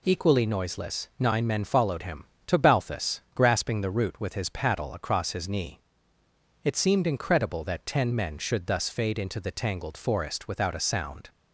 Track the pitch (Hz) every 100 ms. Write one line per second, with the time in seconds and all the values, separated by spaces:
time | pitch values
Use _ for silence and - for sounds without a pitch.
0 | - 185 170 135 110 101 92 - 92 -
1 | - - 123 110 117 107 101 135 107 85
2 | 90 73 - _ - 170 151 110 - -
3 | - - _ - 123 117 - 107 98 104
4 | 107 - 101 - 90 - 135 92 73 85
5 | - 98 85 92 87 101 80 - _ _
6 | _ _ _ _ _ _ 151 - 190 196
7 | 170 135 - 170 98 82 80 85 - 143
8 | 123 120 87 78 - 110 87 92 - -
9 | 110 110 95 107 90 - 113 92 78 -
10 | - 104 76 - - 95 95 - - 104
11 | 71 67 - _ _